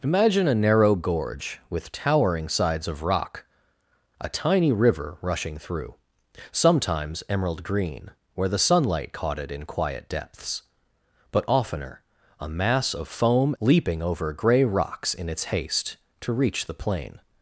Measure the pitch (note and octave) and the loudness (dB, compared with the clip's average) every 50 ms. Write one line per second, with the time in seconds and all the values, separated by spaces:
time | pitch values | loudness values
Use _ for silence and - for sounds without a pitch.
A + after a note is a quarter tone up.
0 | - C3+ E3+ F#3+ A3 A3+ F#3 G3 F#3 D#3 B2 G#2+ G#2+ G#2+ A2 A2 G#2+ G#2 G#2 F2+ | 0 2 4 4 4 4 4 4 4 4 4 4 6 6 6 8 8 6 4 2
1 | D#2+ F#2 E2+ D#2+ C#2+ A#1 A#1 C#2+ - - - - _ _ E2+ E2+ - - - - | 2 -2 -2 -2 -2 -4 -8 -10 -10 -12 -12 -14 _ _ -6 -6 -6 -8 -14 -4
2 | - C#3+ D3+ D3+ B2 F#2 F2 D#2+ D#2+ D#2+ - - F#2+ E2 E2 D#2+ - E2+ D#2 C#2+ | 0 2 2 4 2 2 0 -2 -4 -4 -2 0 0 0 0 -2 -4 -8 -8 -4
3 | D#2 F2 F#2+ F2 - - - - - _ _ _ _ _ _ _ _ _ _ _ | -2 -2 -2 -2 -2 -6 -12 -18 -18 _ _ _ _ _ _ _ _ _ _ _
4 | _ _ _ _ - - - - - D3+ F#3+ F#3+ E3+ D3+ A#2+ G2 A2+ A#2+ G2+ - | _ _ _ _ -10 -8 -8 -4 0 2 2 4 4 4 4 6 6 4 4 4
5 | D2 D#2 E2+ - - F2+ F2 - - D#2+ D2+ D2+ - - F2 D#2 B1+ A#1+ - _ | -6 -10 -10 -6 -4 -4 -4 -2 -4 -8 -10 -10 -8 -6 -6 -6 -6 -8 -14 _
6 | _ _ _ _ _ _ _ - - - - - - E3 F3 C#3 - - E2 D2+ | _ _ _ _ _ _ _ -20 -20 -8 -4 4 4 4 4 4 2 0 -2 -4
7 | D2+ D2+ D#2+ - - - G2+ G2+ F#2+ F2 E2 D#2+ E2 - G2+ G2+ F#2+ E2 C#2 B1 | -4 -8 -8 -10 -4 -2 -2 0 0 -2 -4 -6 -6 -4 -2 -2 -2 -2 -6 -10
8 | - - - _ _ _ _ - F#2 F#2+ G2 G2 - - F3 F3+ D3+ G#2+ E2+ D#2 | -14 -18 -20 _ _ _ _ -4 -2 -2 0 0 2 4 4 2 2 0 -2 -2
9 | B1+ - - - - D#2 D2 D2 C#2+ C2 C#2+ D2 D2+ - - - E2 D2 C2+ A#1 | -4 -8 -10 -6 -4 -4 -4 -6 -8 -8 -8 -10 -10 -8 -4 -4 -4 -4 -4 -8
10 | - _ D#2 D2+ C#2+ - - - - - - - _ _ _ _ _ _ _ _ | -8 _ -8 -8 -8 -10 -18 -16 -10 -10 -10 -10 _ _ _ _ _ _ _ _
11 | _ _ _ _ _ _ - - F2+ - B2 C3+ A2 - - D2+ C#2 C2 - - | _ _ _ _ _ _ -2 -2 0 2 0 0 0 -2 -8 -10 -10 -12 -14 -20
12 | _ _ _ _ _ _ _ _ D2 D#2 D#2+ E2+ F#2+ A2 B2 C3 B2 - - C#2+ | _ _ _ _ _ _ _ _ -10 -8 -4 0 0 2 2 0 0 -4 -6 -6
13 | D#2+ - - - A#2+ A#2 A#2+ B2+ C3+ D3 D3 _ G#2+ A#2 E3 E3+ - F2+ E2 D#2+ | -8 -10 -2 2 2 4 4 4 2 2 0 _ 4 4 4 4 4 0 -4 -2
14 | E2 F2 E2+ - E2 D#2 D2 - - A2+ A#2+ C3 C3+ A#2 F#2+ F#2+ E2+ - - - | -2 -2 -2 -2 -4 -4 -4 0 2 4 6 6 4 4 2 0 0 -2 -4 -8
15 | - - - - F2 E2 D#2+ - - - - F2+ - - - - - - - _ | -6 -6 -6 -4 -6 -6 -6 -6 -4 -2 -2 -4 -2 -2 -6 -6 -6 -6 -12 _
16 | _ _ _ _ - - A#2 A#2+ C#3 A2 - - - - - - - G#2+ G2 E2 | _ _ _ _ -4 -2 0 2 0 0 0 -4 -8 -8 -8 -4 -2 -2 -2 -2
17 | C2 G1+ G1+ - _ _ _ _ | -4 -10 -14 -18 _ _ _ _